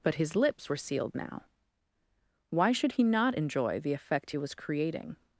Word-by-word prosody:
But -, -, +2 dB
his 160 Hz, +1 st, -1 dB
lips 280 Hz, -, +2 dB
were 145 Hz, -, -1 dB
sealed -, -, -4 dB
now. -, -, -8 dB, 1.1 s
Why 180 Hz, +8 st, +4 dB
should 255 Hz, +1 st, +1 dB
he 250 Hz, -, +4 dB
not 230 Hz, +3 st, +4 dB
enjoy 140 Hz, -3 st, -1 dB
the 145 Hz, 0 st, -1 dB
effect 145 Hz, 0 st, -3 dB
he 150 Hz, -, -4 dB
was 140 Hz, -1 st, -5 dB
creating? 155 Hz, +2 st, -4 dB
160 Hz, 180 wpm, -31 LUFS, 145-230 Hz, 1.1 s, Why